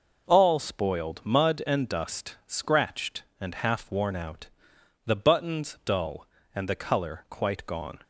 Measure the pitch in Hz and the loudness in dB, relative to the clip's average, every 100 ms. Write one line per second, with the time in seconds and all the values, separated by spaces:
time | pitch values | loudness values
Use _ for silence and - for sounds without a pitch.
0 | _ _ - 180 185 156 - - 98 87 | _ _ 6 6 8 4 -2 -2 0 0
1 | 80 - 104 131 160 160 - 143 127 87 | -2 -6 2 4 4 0 0 0 0 -4
2 | 82 - - - _ - - 151 135 - | -4 -8 -12 -18 _ -10 2 2 2 -6
3 | - - _ _ 92 87 117 117 - 98 | -10 -10 _ _ -10 -4 -2 -2 -4 -2
4 | 101 92 80 - - _ _ _ _ _ | -2 -4 -8 -12 -18 _ _ _ _ _
5 | - 101 139 165 170 160 147 - - 95 | -4 2 4 4 0 -6 -6 -8 -2 -2
6 | 80 73 - _ _ 101 95 95 - 113 | -2 -8 -18 _ _ -8 -4 -6 0 -2
7 | 85 76 _ - 101 98 - 82 76 - | -2 -10 _ -4 -4 -4 -8 -8 -8 -14